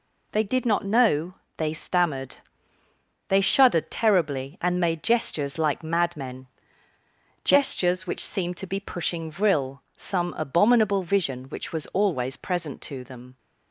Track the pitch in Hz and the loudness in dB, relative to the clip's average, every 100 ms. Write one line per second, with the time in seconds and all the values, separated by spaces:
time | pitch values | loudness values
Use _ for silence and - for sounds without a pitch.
0 | _ _ _ 208 208 254 247 208 196 220 | _ _ _ -4 0 0 2 0 2 2
1 | 226 147 170 - _ - 156 160 - 180 | 4 2 -4 -12 _ -4 -2 -2 0 2
2 | 175 135 135 - _ _ _ _ _ _ | 2 -2 -8 -12 _ _ _ _ _ _
3 | _ _ _ 196 190 - 262 170 - - | _ _ _ 0 2 4 6 4 -2 0
4 | 226 196 151 135 135 160 175 180 175 165 | 4 4 2 -4 -6 -4 -2 0 0 -2
5 | - 233 - - 139 - 156 - 160 165 | 0 2 2 -2 -4 0 -2 -2 -2 0
6 | 170 147 131 127 131 _ _ _ _ _ | -2 -2 -8 -8 -14 _ _ _ _ _
7 | _ _ _ _ - 185 - - 180 180 | _ _ _ _ 2 4 4 2 0 0
8 | - - - - 175 175 175 196 - 180 | -4 -4 -2 -2 -4 -4 -4 -4 -4 -6
9 | - 170 160 151 208 156 131 135 _ - | -4 -4 -8 0 2 2 0 -8 _ -6
10 | - 185 175 - 143 170 214 240 202 196 | -2 0 -2 -4 0 4 6 4 4 0
11 | 170 196 - 127 135 - - 160 - 185 | 0 0 0 -6 -8 -10 -6 -6 -4 0
12 | 202 131 127 - - 180 156 - - 135 | 0 0 -4 -4 -2 -2 -2 -6 -6 -8
13 | 123 123 127 127 _ _ _ | -8 -12 -14 -18 _ _ _